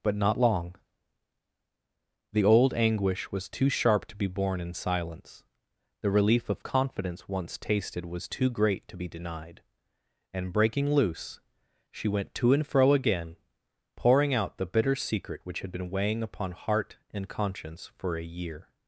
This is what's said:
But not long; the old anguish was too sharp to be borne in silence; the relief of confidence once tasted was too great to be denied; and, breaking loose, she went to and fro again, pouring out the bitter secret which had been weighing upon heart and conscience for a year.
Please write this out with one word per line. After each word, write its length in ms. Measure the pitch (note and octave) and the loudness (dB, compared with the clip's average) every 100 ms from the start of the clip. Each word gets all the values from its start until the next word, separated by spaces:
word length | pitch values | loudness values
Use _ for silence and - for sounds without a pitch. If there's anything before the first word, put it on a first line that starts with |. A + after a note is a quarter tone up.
But 120 | A2 | 0
not 240 | G#2 G2+ G#2+ | 2 2 4
long; 360 | B2 F#2+ F2 - _ _ _ _ _ _ _ _ _ _ _ _ _ _ _ | 4 4 -2 -12 _ _ _ _ _ _ _ _ _ _ _ _ _ _ _
the 120 | G#2+ | 2
old 300 | G2+ A2+ C3 | 6 6 6
anguish 580 | - A2 G#2+ G2 F#2+ - | 2 0 2 0 -2 -4
was 160 | G2 - | -6 -6
too 220 | - C#3 | 0 0
sharp 380 | - A#2+ G#2 - | 2 2 2 0
to 80 | |
be 100 | G2+ | -4
borne 340 | G2 F#2 F#2+ F#2 | -4 0 -2 -2
in 140 | F2 | -4
silence; 680 | E2+ F#2 F2+ E2 E2 - - _ _ _ _ _ _ | -6 -2 -2 -2 -8 -16 -20 _ _ _ _ _ _
the 80 | G2+ | 2
relief 400 | G2+ G#2 A#2 - | 4 4 4 2
of 140 | G2 | -6
confidence 680 | - C3 C3+ - F2+ F2 - | 0 0 0 -4 -6 -8 -4
once 300 | F#2+ E2+ - | -4 -4 -10
tasted 460 | - G#2 - - | -2 -2 0 -8
was 220 | E2+ F2 - | -6 -8 -8
too 220 | - C3 | -2 -2
great 380 | A2 G#2+ G2 - | 2 0 0 -6
to 100 | |
be 140 | F2 F2 | -8 -8
denied; 520 | E2 F2 D#2+ D#2+ - _ _ _ _ _ _ _ | -6 -8 -8 -10 -16 _ _ _ _ _ _ _
and, 200 | F#2 F2+ | -6 -2
breaking 360 | G2 A2 C#3 C#3+ | 2 2 2 2
loose, 520 | D3 G2+ D#2+ - - _ _ _ _ _ | 4 2 0 -12 -16 _ _ _ _ _
she 160 | - G#2+ | -4 -2
went 260 | G2+ G2 | -2 -4
to 180 | - A#2+ | 0 2
and 120 | C#3 | 2
fro 280 | D3 C#3 C3 | 2 4 4
again, 420 | C#3+ B2 F2+ E2 E2 _ _ _ _ _ - | 4 2 -2 -4 -12 _ _ _ _ _ 0
pouring 360 | B2 C3+ C#3+ | 4 4 4
out 240 | B2+ G2 - | 0 -2 -4
the 140 | F#2 | 0
bitter 240 | A2+ C3 | 2 2
secret 460 | C3+ - G#2+ - E2 | -2 -2 -4 -4 -10
which 160 | - E2+ | -8 -8
had 120 | G2 | -8
been 180 | F2+ F2+ | -6 -4
weighing 340 | F#2+ G#2 A2+ | -2 0 -2
upon 300 | A2+ - F#2+ | -4 -4 -6
heart 440 | F2+ - G#2+ - - _ | -6 -2 0 -2 -14 _
and 160 | G#2 F#2+ | -8 -6
conscience 640 | - G2+ G2 D#2+ D#2+ - _ | -2 -4 -4 -12 -14 -16 _
for 180 | F#2 | -4
a 80 | E2 | -4
year. 480 | E2+ E2+ E2+ D#2 - _ | -6 -6 -6 -8 -16 _